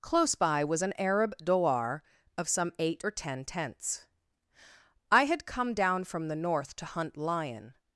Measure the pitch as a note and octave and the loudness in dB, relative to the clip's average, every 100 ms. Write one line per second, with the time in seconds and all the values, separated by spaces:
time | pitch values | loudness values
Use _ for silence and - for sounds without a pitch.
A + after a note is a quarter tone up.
0 | - E4+ D#4+ - E3 D3 D3 D#3+ F#3+ G3 | 2 4 4 4 2 2 2 0 -2 0
1 | F#3+ G3+ A3 G#3 D#3+ F#3 E3+ B2 A#2 D3 | 0 2 0 -2 2 4 4 2 0 -4
2 | _ _ _ - E3+ - E3+ - E3 E3 | _ _ _ -8 -2 0 0 0 -2 -2
3 | G#3+ - D#3 C3 C3+ F3+ C#3+ - - - | -6 -6 -6 -8 -6 -6 -6 -6 -8 -8
4 | - _ _ _ _ - - - _ _ | -10 _ _ _ _ -20 -20 -20 _ _
5 | _ A#3 C#4 E4 - B3+ B3 A3+ F#3 F#3 | _ 6 6 0 -2 -4 -2 2 2 0
6 | F#3 F3 D#3+ D#3 E3+ D#3+ C#3 - D#3+ E3+ | -4 -6 -4 -4 -2 -2 -4 -14 -8 -6
7 | D#3+ D3 D#3 E3+ D3+ A2+ G#2+ - _ | -6 -6 -4 -2 -4 -10 -16 -20 _